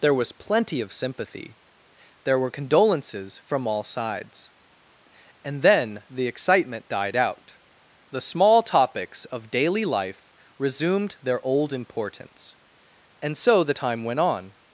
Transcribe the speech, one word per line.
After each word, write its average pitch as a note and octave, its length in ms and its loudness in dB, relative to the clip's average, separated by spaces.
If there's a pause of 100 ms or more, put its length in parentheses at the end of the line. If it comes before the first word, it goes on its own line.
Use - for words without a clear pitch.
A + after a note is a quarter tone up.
There D3 140 4
was B2 160 0
plenty G#3 500 -2
of G2+ 100 -8
sympathy; - 640 -8 (640)
there C3+ 160 2
were B2+ 100 -2
condolences C#3 960 0
from C3 240 -2
all G#2+ 160 -2
sides. - 680 -8 (920)
And C#3+ 200 -6
then B2+ 440 4
the B2+ 200 -2
excitement B2+ 600 0
died G2+ 280 -4
out; A#2+ 420 -2 (540)
the C3 100 -6
small G#3+ 400 4
topics C3 640 0
of A2+ 240 -10
daily E3+ 360 0
life G2 500 -4 (240)
resumed E3+ 640 -2
their B2+ 200 -2
old C3+ 300 0
importance. - 840 -10 (680)
And D3+ 120 -4
so G#3+ 280 6
the C#3+ 100 0
time A#2+ 320 -2
went A#2+ 160 -2
on. G#2 360 -2 (180)